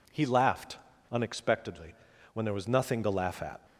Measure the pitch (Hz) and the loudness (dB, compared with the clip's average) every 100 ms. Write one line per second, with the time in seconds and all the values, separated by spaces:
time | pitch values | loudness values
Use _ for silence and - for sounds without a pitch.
0 | - - 143 123 131 95 - - - _ | -10 -2 2 4 4 2 -8 -16 -18 _
1 | _ 120 113 - - 113 - 87 82 - | _ -4 -2 -2 0 0 0 -10 -18 -20
2 | - - - 110 110 101 104 127 127 120 | -20 -20 -12 -4 -2 -2 2 0 2 0
3 | 104 98 90 - 80 - - | 2 0 -2 -4 -10 -10 -18